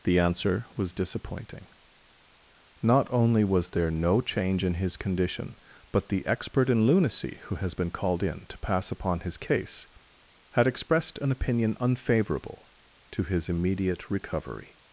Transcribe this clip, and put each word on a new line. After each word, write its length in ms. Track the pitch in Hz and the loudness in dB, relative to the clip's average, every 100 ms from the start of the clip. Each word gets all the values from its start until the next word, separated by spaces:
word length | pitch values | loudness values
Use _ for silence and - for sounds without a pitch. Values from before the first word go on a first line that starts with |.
The 160 | - 87 | 4 4
answer 460 | 87 87 101 95 - | 4 2 0 0 -2
was 180 | - 92 | -4 -4
disappointing. 720 | - 92 - - - - - - - - - - - - - - - - - | -2 -4 -4 -8 -10 -10 -16 -18 -20 -20 -20 -20 -20 -20 -20 -20 -20 -20 -2
Not 260 | 117 131 113 | 4 4 4
only 320 | 123 117 113 | 2 4 4
was 260 | 101 95 85 | 4 2 2
there 220 | 92 82 | 0 0
no 300 | 80 85 104 | 2 2 2
change 420 | - - 92 95 | 0 -2 0 0
in 120 | 95 | 0
his 220 | 85 92 - | 0 -2 -2
condition, 600 | 101 90 87 - - - - - - | -4 0 -2 -2 -10 -12 -20 -20 -2
but 180 | 101 - | -2 0
the 160 | 95 | -4
expert 440 | - 113 - 139 131 | -2 -4 -2 0 2
in 180 | 117 110 | 4 4
lunacy 520 | 180 147 - - - | 4 2 -2 -8 -10
who 120 | - | -8
has 180 | 87 92 | -4 -4
been 200 | - 87 | -2 -4
called 320 | - 95 87 | -2 -2 0
in 220 | 95 95 - | -2 -4 -12
to 100 | - | -10
pass 340 | - 92 - | -2 -2 -2
upon 300 | - 95 87 | -4 -2 -2
his 160 | 90 - | -4 -8
case 500 | - 120 101 - - - - - - - - | -2 -2 -2 -10 -10 -20 -20 -20 -20 -20 -4
had 160 | - 123 | 2 2
expressed 520 | - - 160 - - | 0 0 0 0 -4
an 120 | 139 | -4
opinion 460 | 127 - 120 113 - | 0 0 2 0 0
unfavorable 880 | 123 127 - 113 101 73 - - - - - - - | 0 0 2 2 2 -4 -6 -16 -20 -20 -20 -20 -10
to 120 | - | -6
his 260 | 87 90 82 | 0 0 0
immediate 600 | 85 90 95 92 87 - | 0 0 0 -2 -2 -4
recovery. 680 | 95 - 78 - 55 - - - | -6 -4 -6 -6 -12 -14 -20 -20